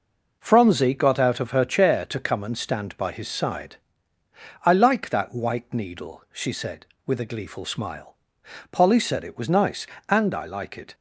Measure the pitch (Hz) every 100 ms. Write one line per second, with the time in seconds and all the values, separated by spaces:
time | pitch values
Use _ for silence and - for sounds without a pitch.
0 | _ _ _ _ - 226 240 131 131 135
1 | 139 131 127 120 117 131 127 - 185 110
2 | 87 127 - 113 101 117 - 113 101 -
3 | 92 95 104 - 139 80 76 - _ _
4 | _ _ _ _ - - 175 185 240 262
5 | - 107 98 123 117 120 - 120 95 87
6 | 82 - _ - 135 107 104 85 _ _
7 | - 123 113 113 92 - 92 - 98 76
8 | - _ _ _ - - - - 180 233
9 | - 117 78 - 117 185 156 - - -
10 | - 208 208 82 80 98 92 - - -